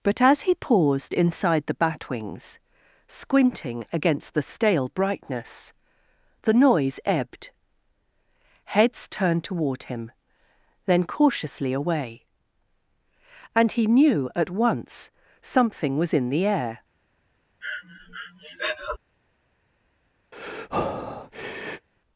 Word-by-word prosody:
But 205 +4 +1
as 275 +3 +7
he 365 -1 +2
paused 150 - +2
inside 170 -3 +2
the - - -1
batwings, 135 -10 -4 0.5
squinting 205 - +1
against 160 -3 0
the 150 - +1
stale 165 - +1
brightness, 195 +5 -4 0.7
the 220 - +3
noise 220 - +5
ebbed. - - -2 1.1
Heads 225 +4 +2
turned 170 -4 0
toward 155 -8 -3
him, 115 -2 -9 0.7
then 180 -1 +3
cautiously 165 - +1
away. 140 -5 -3 1.3
And 230 -1 +5
he 230 -2 +2
knew 230 - +5
at 170 -1 0
once 225 +6 -1 0.3
something 210 - +1
was 170 +1 0
in 130 -5 +2
the 155 +8 +1
air. 125 - -1
170 Hz, 85 wpm, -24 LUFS, 140-225 Hz, 1.3 s, as